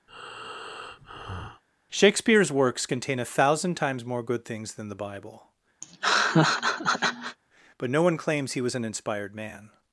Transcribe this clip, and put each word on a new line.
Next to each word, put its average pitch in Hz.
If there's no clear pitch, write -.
Shakespeare's 202
works 135
contain 131
a 123
thousand 156
times 131
more 123
good 117
things 110
than 107
the 104
Bible, 101
but 127
no 143
one 170
claims 147
he 135
was 123
an 123
inspired 104
man. 107